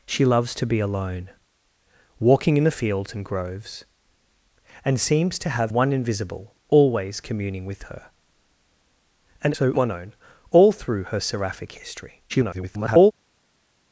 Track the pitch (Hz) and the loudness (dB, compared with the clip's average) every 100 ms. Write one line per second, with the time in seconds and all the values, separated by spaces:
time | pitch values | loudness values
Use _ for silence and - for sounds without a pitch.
0 | - - 131 120 120 - 120 113 101 101 | -8 0 2 2 0 -6 -2 -2 -2 -2
1 | 95 90 92 - _ _ _ _ _ _ | -4 -6 -10 -18 _ _ _ _ _ _
2 | _ _ 113 135 - 147 156 - 110 98 | _ _ 4 4 4 2 2 0 -4 -4
3 | 101 104 92 95 90 98 - - - _ | -6 -10 -6 -6 -6 -10 -14 -18 -20 _
4 | _ _ _ _ _ _ _ - 139 131 | _ _ _ _ _ _ _ -6 -2 -2
5 | - 151 180 - 165 120 113 117 135 135 | 2 2 0 -4 -6 -2 -2 0 0 0
6 | 120 104 95 92 101 _ _ 147 139 113 | -2 -4 -6 -10 -14 _ _ 6 6 2
7 | 95 101 - 107 101 95 92 98 - - | -4 -10 -8 -6 -4 -6 -10 -12 -12 -16
8 | - _ _ _ _ _ _ _ _ _ | -18 _ _ _ _ _ _ _ _ _
9 | _ _ _ _ 147 147 127 127 123 87 | _ _ _ _ -4 0 0 2 -2 -4
10 | 95 _ - _ _ 170 208 202 - 104 | -12 _ -20 _ _ 6 6 4 -4 -4
11 | 90 107 - 107 95 - - - - - | -4 -6 -4 -6 -6 -8 -16 -16 -18 -16
12 | - _ _ 131 113 90 92 107 110 170 | -18 _ _ -2 -2 -4 -10 -6 2 6
13 | 202 _ _ _ _ _ _ _ _ | 6 _ _ _ _ _ _ _ _